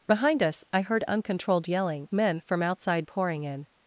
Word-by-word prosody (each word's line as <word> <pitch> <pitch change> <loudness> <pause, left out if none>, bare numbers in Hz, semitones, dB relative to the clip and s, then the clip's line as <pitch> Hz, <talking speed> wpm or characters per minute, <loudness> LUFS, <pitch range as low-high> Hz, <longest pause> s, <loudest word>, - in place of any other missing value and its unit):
Behind 285 +8 +4
us, 155 -1 +1
I 190 - +4
heard 225 +3 0
uncontrolled 190 -4 0
yelling 175 -5 -2
men 195 -5 +2
from 180 -2 0
outside 175 -2 0
pouring 170 -3 -3
in. 140 0 -8
180 Hz, 170 wpm, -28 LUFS, 160-205 Hz, -, Behind